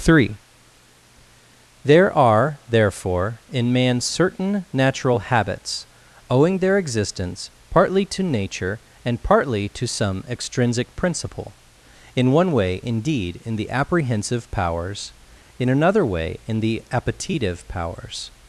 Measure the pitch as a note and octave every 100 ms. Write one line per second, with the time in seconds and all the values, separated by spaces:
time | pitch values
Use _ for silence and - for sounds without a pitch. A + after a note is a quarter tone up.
0 | - D#3+ G2+ G#2+ _ _ _ _ _ _
1 | _ _ _ _ _ _ _ _ B2 D#3
2 | G3 - B2 G#2+ D3 D3 - A2+ G#2 -
3 | F#2 F2+ G2 A#2 _ C3+ A#2+ B2+ B2+ B2
4 | - - F#3 - F#3+ G3+ F3+ C3+ C3 -
5 | C3 A#2+ - A#2+ G2+ G2 - - - -
6 | - - - B2+ D#3+ F#3+ F#3 G3+ E3 A2+
7 | G2+ - F2+ F2+ - _ _ D#3+ G3 F#3+
8 | G3 - F#3+ A#2+ F#2+ - F#2 G#2+ _ _
9 | B2+ A#2+ - G#3+ C#3 G#2+ G2+ - B2 -
10 | G#2 F#2+ - A#2 - - A#2+ A#2 A#2+ -
11 | F3+ D#3+ - - - - _ _ _ -
12 | - - B2+ D3 F#3+ C3+ F#2 F#2 B2 A2+
13 | B2 C#3+ F2 E2+ A2+ A2 G#2+ B2 C#3 F3
14 | C3 A2 - A#2+ - - F2 E2+ F2+ G2+
15 | - - - - - - B2+ C3+ E3 G#3+
16 | C#3+ E2+ E2 F2 - A2 A2+ A2+ - B2
17 | - - - E3 G2+ E2+ - F2+ E2+ -
18 | A2+ - - -